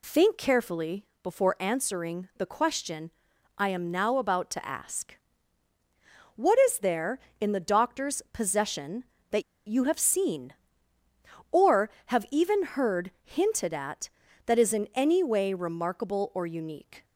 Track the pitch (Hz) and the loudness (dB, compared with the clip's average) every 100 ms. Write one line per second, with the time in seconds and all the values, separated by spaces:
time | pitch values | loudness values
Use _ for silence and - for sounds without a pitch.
0 | - 294 403 - - 254 - 165 160 196 | 0 4 4 2 0 0 0 -6 -6 -8
1 | _ _ 180 - 190 - 190 254 - 185 | _ _ -12 2 2 2 -2 -2 -2 -4
2 | 165 175 185 - 185 - 311 - - 156 | -4 -6 -10 -8 -8 -2 -2 -2 -8 -10
3 | 165 _ _ _ _ - 202 185 175 180 | -12 _ _ _ _ -4 -2 -2 -2 0
4 | 214 262 208 185 - - - 131 - - | 0 0 0 -2 -2 -8 -8 -10 -10 -12
5 | - - _ _ _ _ _ _ _ _ | -12 -20 _ _ _ _ _ _ _ _
6 | _ - - - 277 480 523 - 196 165 | _ -20 -20 -2 4 6 4 4 -2 0
7 | 165 240 - _ 208 202 170 208 247 - | -4 -6 -12 _ -2 -2 2 2 2 -2
8 | 277 277 - - 202 202 208 - 143 214 | -6 -6 -10 -6 -2 0 -2 -6 -8 -10
9 | - _ _ 208 - _ 208 240 262 320 | -12 _ _ -4 -4 _ -4 0 0 0
10 | - 370 370 156 127 - _ _ _ _ | 0 2 0 -2 -8 -20 _ _ _ _
11 | _ _ - - - 349 381 208 214 - | _ _ -20 -20 0 6 6 6 2 -8
12 | - 240 196 285 349 415 339 277 247 180 | -2 -2 0 0 2 2 0 0 0 0
13 | 180 _ _ - 403 427 175 156 139 - | -4 _ _ 0 0 0 -4 -4 -8 -10
14 | - _ _ _ - 233 220 214 208 - | -14 _ _ _ 0 4 4 2 -2 0
15 | 285 359 320 214 196 190 175 170 170 185 | 2 2 2 0 0 -2 -4 -4 -4 -4
16 | 190 202 196 185 170 165 160 151 - - | -4 -4 -4 -4 -6 -6 -8 -12 -16 -20
17 | _ | _